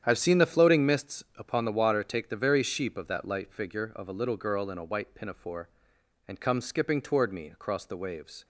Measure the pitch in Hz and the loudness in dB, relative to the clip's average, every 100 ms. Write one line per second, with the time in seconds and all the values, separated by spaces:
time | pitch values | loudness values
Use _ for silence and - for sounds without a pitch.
0 | - - - 180 165 - 165 160 139 143 | 2 2 4 6 6 8 8 8 4 2
1 | - - - - - 120 113 107 110 104 | -2 -16 -16 -20 -4 -2 0 2 2 2
2 | 101 117 - 104 131 143 120 - 127 - | 0 -6 -6 -2 2 2 2 -2 -4 -6
3 | 87 92 95 98 - - 98 107 110 - | -6 -6 -4 -6 -6 -8 -6 -6 -8 -10
4 | 95 95 123 104 107 101 98 87 82 104 | -10 -4 -4 -2 -2 -2 -4 -8 -6 -6
5 | 101 - 107 87 90 85 87 _ _ _ | -6 -12 -12 -10 -10 -10 -10 _ _ _
6 | _ _ - 95 - 127 - - 151 147 | _ _ -16 -4 0 0 -2 -2 0 -2
7 | - 143 117 92 76 - - 98 - 92 | 0 2 2 -2 -12 -10 -6 -6 -6 -8
8 | 92 82 73 - | -6 -8 -12 -20